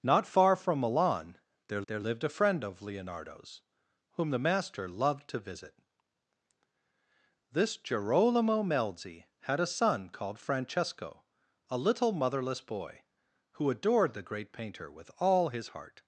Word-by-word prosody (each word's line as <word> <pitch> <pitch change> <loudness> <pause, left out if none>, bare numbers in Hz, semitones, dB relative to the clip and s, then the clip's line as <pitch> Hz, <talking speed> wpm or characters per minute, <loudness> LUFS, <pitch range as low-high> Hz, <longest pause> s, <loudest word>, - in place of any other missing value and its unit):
Not - - +5
far 190 0 +7
from 180 -4 -1
Milan 90 -8 +1 0.3
there 100 -1 -4
there 105 0 -5
lived 115 +5 -4
a - - +2
friend 190 - +2
of 100 -1 -10
Leonardo's, 95 -5 -11 0.5
whom 165 -3 -2
the 125 - +1
master 180 - 0
loved 145 +9 -1
to 125 - -4
visit. 95 -6 -14 1.8
This - - +1
Girolamo 220 - +3
Melzi 100 - -3 0.2
had 135 +5 -1
a 175 - +2
son 175 - +1
called 100 +4 -8
Francesco, 140 +7 -3 0.5
a 125 - -2
little 230 - +3
motherless 130 -5 -1
boy, 130 - -9 0.5
who 145 -3 0
adored 210 - +3
the 100 -4 -11
great 105 -1 -8
painter 110 -5 -11
with - - -19
all 180 -3 +4
his 115 -2 -7
heart. - - -15
130 Hz, 140 wpm, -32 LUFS, -, 1.8 s, far